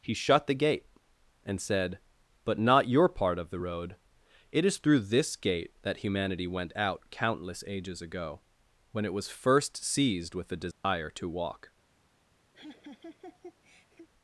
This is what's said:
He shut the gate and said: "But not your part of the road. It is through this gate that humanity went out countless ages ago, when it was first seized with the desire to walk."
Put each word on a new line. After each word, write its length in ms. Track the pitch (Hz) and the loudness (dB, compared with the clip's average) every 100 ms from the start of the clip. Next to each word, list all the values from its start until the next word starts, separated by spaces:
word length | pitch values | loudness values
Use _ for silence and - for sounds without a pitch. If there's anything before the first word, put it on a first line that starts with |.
He 140 | - | -4
shut 320 | 110 - 143 - | -2 4 4 4
the 80 | |
gate 320 | 135 151 131 - _ _ _ _ _ | 2 2 0 -4 _ _ _ _ _
and 160 | 107 95 | -6 -6
said: 380 | - 98 90 92 _ _ _ _ | 0 0 0 -6 _ _ _ _
"But 140 | - 104 | -2 2
not 320 | 113 135 127 | 6 6 6
your 180 | 127 180 | 4 4
part 300 | - 95 87 | 4 0 0
of 140 | 80 | -4
the 80 | 90 | -6
road. 400 | 90 85 87 - _ _ _ _ _ | -6 -6 -8 -12 _ _ _ _ _
It 120 | 147 | 0
is 140 | 190 - | 2 2
through 220 | 147 147 | 4 4
this 340 | 98 117 160 | 6 2 2
gate 380 | - 101 87 82 _ | -2 0 0 -4 _
that 160 | 101 - | -6 -2
humanity 480 | 104 98 98 87 90 | 0 0 0 -2 -2
went 260 | 90 90 | -4 -4
out 360 | 104 101 87 _ | -2 -2 -2 _
countless 540 | - 113 95 90 87 - | -2 -2 -2 -8 -10 -8
ages 340 | 98 92 85 | -8 -8 -10
ago, 400 | 85 90 82 71 _ _ _ _ _ | -10 -8 -8 -10 _ _ _ _ _
when 120 | 113 | -4
it 80 | 104 | -4
was 160 | 98 - | -4 -6
first 480 | - 127 135 - - | -2 4 4 2 -8
seized 580 | - - 139 90 82 | -4 0 0 0 -4
with 140 | 92 87 | -8 -6
the 80 | 87 | -6
desire 540 | 90 - 98 90 78 | -8 -6 -4 -2 -4
to 180 | - 92 | -8 -8
walk." 420 | 85 85 - - _ _ _ _ _ _ _ _ - 311 - 294 - 339 - 370 _ 359 _ _ _ _ - 330 _ | -6 -6 -8 -18 _ _ _ _ _ _ _ _ -20 -20 -18 -20 -18 -20 -18 -20 _ -20 _ _ _ _ -20 -20 _